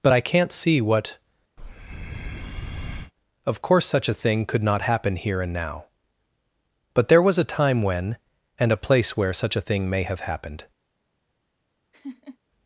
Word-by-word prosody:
But 135 - +6
I 125 -1 +5
can't 175 +7 +1
see 160 -3 +6
what" 110 -1 -1 2.3
"Of 110 -3 -4
course 180 -2 +3
such 140 -4 +1
a - - 0
thing 110 0 -2
could 120 -3 -3
not 105 0 0
happen 110 -5 -1
here 95 +1 -5
and 85 -1 -6
now. 85 -4 -8 1.1
But 125 - +1
there 165 +1 +8
was 195 0 +3
a 170 - +3
time 135 -8 0
when 95 +4 -4 0.4
and 120 -2 +1
a 110 - +2
place 125 +3 +3
where 95 -3 -2
such - - 0
a - - -2
thing 95 -2 -4
may 95 -1 -2
have 95 -1 -7
happened. 75 +1 -10
110 Hz, 150 wpm, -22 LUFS, 95-130 Hz, 2.3 s, there